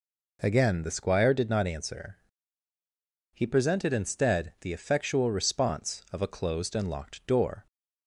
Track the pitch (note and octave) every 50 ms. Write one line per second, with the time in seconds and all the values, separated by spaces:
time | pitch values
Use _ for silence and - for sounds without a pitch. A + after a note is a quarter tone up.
0 | _ _ _ _ _ _ _ _ - G#2+ G2+ B2+ C3 A2+ F#2 E2+ D#2 E2 - -
1 | - F#2+ F#2 F#2+ A2 C3 C3+ C3 A#2+ A2 A2 G#2+ G2 F2+ D#2+ D#2 - - - -
2 | - - G2 _ _ _ _ _ _ _ _ _ _ _ _ _ _ _ _ _
3 | _ _ _ _ _ _ _ - C3+ A#2 - C3+ B2 D3+ F3+ G3 - D#3+ C3 A2
4 | F#2+ - - - C#3+ B2 G2 E2+ E2 E2 _ _ - F2+ E2+ D#2+ - - C#3+ D3
5 | - - - C3+ B2 A#2+ G#2+ F#2 - - - - C3 A#2 D#2+ - - - - -
6 | - - - E2+ G2 - - - G2 E2+ D#2+ E2 F#2 - - A2+ G2+ F2+ D2+ C#2+
7 | D2 - - - _ - B2+ B2 G2 B1+ - - _ _ _ _ _ _ _ _
8 | _